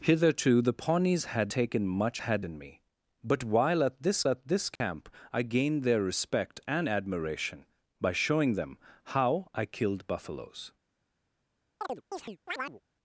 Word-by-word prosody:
Hitherto 160 -7 +5
the 125 0 +3
Pawnees 175 +3 +2
had 105 -3 -1
taken 115 -2 0
much 105 +6 -1
had 105 -5 -1
in 80 -3 -9
me, 70 -1 -17 0.4
but 140 +2 +1
while 120 +9 +3
at 130 0 -1
this 195 +6 +2
at 130 0 -1
this 190 +6 +1
camp 80 -5 -5 0.2
I 120 - +1
gained 135 +5 +1
their 120 -4 +3
respect 95 -2 -1
and - - 0
admiration 90 -7 -3 0.3
by - - 0
showing 150 -4 +3
them 70 -10 -5 0.3
how 135 +8 +1
I 110 - -1
killed 100 -2 -3
buffaloes. - - -8
120 Hz, 135 wpm, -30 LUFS, 100-150 Hz, 0.4 s, Hitherto